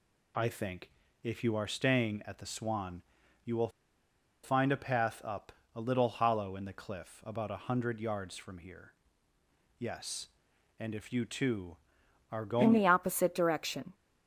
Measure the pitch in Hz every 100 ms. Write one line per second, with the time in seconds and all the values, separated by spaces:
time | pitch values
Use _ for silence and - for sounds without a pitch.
0 | _ _ _ - 117 - 101 90 - _
1 | _ _ 117 107 120 107 104 - 135 127
2 | 110 107 - - 98 - 110 110 92 87
3 | _ _ _ _ - 117 113 _ _ _
4 | _ _ _ _ - 131 135 139 - 123
5 | 113 - - 98 - - _ 117 113 127
6 | 120 - 117 110 98 98 98 95 - 92
7 | - - 117 107 104 95 - 123 120 110
8 | 110 104 95 - - 90 87 85 92 _
9 | _ _ _ _ _ _ _ _ 117 87
10 | - - - _ _ _ _ _ 113 107
11 | - 123 113 - 135 107 90 82 _ _
12 | _ _ _ 113 104 117 220 226 190 180
13 | 185 - 175 175 170 151 - - - -
14 | _ _